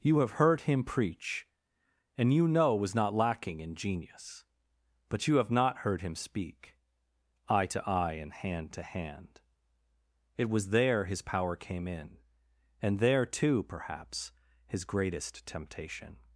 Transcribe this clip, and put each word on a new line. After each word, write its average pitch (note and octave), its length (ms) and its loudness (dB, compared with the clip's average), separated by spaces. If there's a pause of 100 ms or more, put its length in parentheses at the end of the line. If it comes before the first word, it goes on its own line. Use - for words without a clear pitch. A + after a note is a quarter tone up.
"You D#3 180 6
have B2 120 2
heard D#3+ 300 4
him C3+ 220 2
preach, - 640 -2 (680)
and B2 160 4
you E3 140 6
know D#3+ 280 6
was G2+ 200 0
not G#2+ 180 2
lacking A2 460 0
in D#2+ 160 -8
genius; - 720 -8 (640)
but - 180 -2
you D3+ 80 4
have A#2+ 160 2
not B2 280 2
heard F#2+ 240 -2
him E2+ 140 -6
speak, - 640 -10 (680)
eye G2 180 4
to - 180 -6
eye F2+ 280 0
and D#2 200 -8
hand E2+ 420 -6
to E2+ 80 -10
hand. D#2+ 580 -10 (960)
It A#2+ 120 0
was G#2+ 200 0
there A2+ 360 4
his F#2+ 160 -4
power F2+ 360 -2
came F2+ 320 -6
in, E2 300 -10 (640)
and G2+ 200 0
there, B2+ 260 4
too, C#3 380 2
perhaps, - 680 -10 (380)
his F2+ 160 -4
greatest F#2+ 640 -4
temptation. - 680 -10 (200)